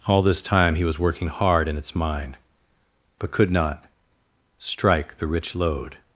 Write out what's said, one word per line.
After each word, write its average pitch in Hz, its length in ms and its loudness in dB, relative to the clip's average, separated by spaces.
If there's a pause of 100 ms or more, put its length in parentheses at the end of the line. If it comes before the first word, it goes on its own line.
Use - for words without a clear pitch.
All 98 140 6
this 95 200 2
time 87 340 2
he 85 80 0
was 82 160 -2
working 87 280 -2
hard 82 400 2
in 76 100 -4
its - 180 -10
mine, 73 420 -4 (800)
but - 120 -8
could 98 200 2
not 78 340 -2 (720)
"strike - 600 0
the 85 100 -6
rich 80 280 -4
lode." 73 420 -4 (180)